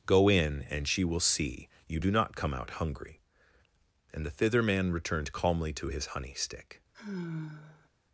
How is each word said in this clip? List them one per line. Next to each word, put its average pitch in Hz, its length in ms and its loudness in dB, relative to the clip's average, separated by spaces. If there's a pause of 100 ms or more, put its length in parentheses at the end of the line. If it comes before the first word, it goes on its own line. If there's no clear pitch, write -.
Go 98 240 8
in 76 400 4
and 73 180 -4
she - 160 0
will 82 160 0
see - 500 -2 (180)
you 80 120 -4
do 92 140 2
not 107 240 2
come 76 180 -2
out 62 180 -6
hungry," - 480 -6 (920)
and 76 120 -4
the 76 60 -4
Thither 113 320 4
man 95 280 2
returned 82 420 -2
calmly 82 400 0
to 71 140 -6
his 69 200 -6
honey 65 280 -10
stick. - 460 -10 (1300)